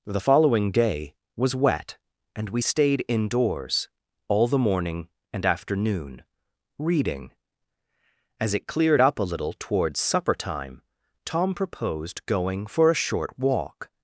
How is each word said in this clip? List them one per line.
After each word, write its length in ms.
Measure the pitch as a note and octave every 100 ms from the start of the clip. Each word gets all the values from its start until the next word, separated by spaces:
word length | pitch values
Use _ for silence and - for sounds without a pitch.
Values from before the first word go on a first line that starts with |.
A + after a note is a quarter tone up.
| -
"The 200 | G2+
following 460 | - C#3+ D#3 A2+ G2+
day 420 | A#2 A#2 D#2 D2 _ _
was 220 | - B2+ B2+
wet, 400 | C3 D2+ - - _ _ _
and 180 | - G#2
we 100 | A#2
stayed 440 | - - D3 C#3 -
indoors, 800 | A#2 G#2+ A#2+ A#2 D#2 C2 - - _ _ _ _
all 180 | G#2 A#2+
the 120 | C3+
morning 500 | A#2 F#2+ E2+ E2 D#2+ _ _
and 140 | G#2+ F#2+
afternoon, 760 | F2 - G2 A2 F#2+ C#2+ B1+ _ _ _ _ _ -
reading. 540 | D#3 E3+ G2 C#2 B1 _ _ _ _ _ _ _ _ _ _ _
As 140 | A#2
it 140 | G2+ -
cleared 340 | D#3 D#3+ D3
up 220 | C3 -
a 80 | F#2
little 260 | E2 D#2 -
towards 440 | - G2+ E2 D2
supper 340 | - F#3 F3
time, 480 | F2 - D2+ C#2 B1 _ _ _ _
Tom 300 | - - F#3+
proposed 720 | F#3 F#3+ - G#2+ D#2+ E2 - -
going 400 | G2+ F#2 F#2+ G#2
for 240 | - D#3+
a 100 | D#3+
short 380 | - F#2+ D#2 -
walk. 500 | C3 A#2 C#2+ _ - _